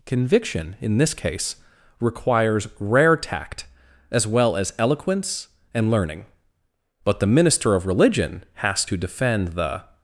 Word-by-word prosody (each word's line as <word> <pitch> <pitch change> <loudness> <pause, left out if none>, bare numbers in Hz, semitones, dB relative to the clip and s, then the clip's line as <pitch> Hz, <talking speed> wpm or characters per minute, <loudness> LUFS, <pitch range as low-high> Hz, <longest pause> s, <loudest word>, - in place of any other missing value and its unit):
Conviction 125 - 0
in 110 -2 -1
this 155 +2 +3
case - - -4 0.4
requires 115 -2 +1
rare 135 +11 +5
tact 145 - -8 0.4
as 120 -1 +2
well 115 -1 +2
as 95 -1 -2
eloquence 190 +11 -1 0.3
and 110 -1 +1
learning. 90 -9 -1 0.8
But 100 0 0
the 100 - +1
minister 135 -3 +5
of 95 0 0
religion 95 - +2
has - - 0
to 100 - -4
defend 95 +2 -2
the 85 +1 -5
115 Hz, 130 wpm, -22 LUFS, 100-130 Hz, 0.8 s, rare